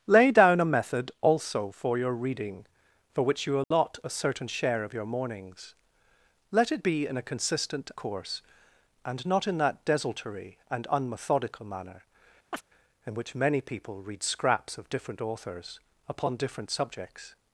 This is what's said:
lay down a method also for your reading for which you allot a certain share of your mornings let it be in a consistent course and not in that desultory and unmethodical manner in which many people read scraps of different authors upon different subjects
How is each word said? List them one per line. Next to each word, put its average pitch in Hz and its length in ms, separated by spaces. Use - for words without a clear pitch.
lay 233 240
down 185 280
a 170 60
method 135 460
also 123 500
for 120 260
your 127 160
reading 110 520
for 143 80
which 139 240
you 139 140
allot 160 440
a 147 60
certain - 380
share 117 360
of 104 100
your 110 120
mornings 110 720
let 226 200
it - 160
be 156 200
in 131 120
a 123 120
consistent - 680
course 101 440
and 123 200
not 190 200
in 185 120
that 143 260
desultory 104 760
and 120 180
unmethodical 135 760
manner 92 400
in 110 80
which - 180
many 135 260
people 101 440
read 101 180
scraps - 560
of 104 100
different 123 320
authors 110 600
upon 131 280
different 120 340
subjects - 640